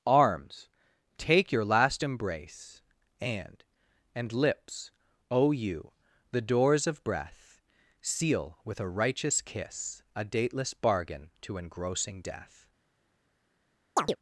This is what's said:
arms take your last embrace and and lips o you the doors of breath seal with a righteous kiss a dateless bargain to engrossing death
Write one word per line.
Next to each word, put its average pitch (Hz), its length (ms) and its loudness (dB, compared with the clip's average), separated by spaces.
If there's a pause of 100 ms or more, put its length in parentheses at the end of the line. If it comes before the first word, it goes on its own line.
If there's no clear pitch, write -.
arms 117 600 4 (500)
take 175 340 2
your 110 140 2
last 120 400 4
embrace 107 760 -6 (380)
and - 440 -6 (500)
and 120 180 -6
lips - 600 0 (380)
o 131 200 6
you 104 420 -4 (400)
the 123 100 0
doors 127 440 4
of 160 160 -4
breath - 600 -8 (380)
seal 95 640 -2
with 107 160 -8
a 98 80 -4
righteous 117 540 0
kiss - 600 -12 (100)
a 107 100 -4
dateless 123 480 -2
bargain 82 580 0 (120)
to 101 160 -8
engrossing 90 640 -6
death - 440 -14 (1600)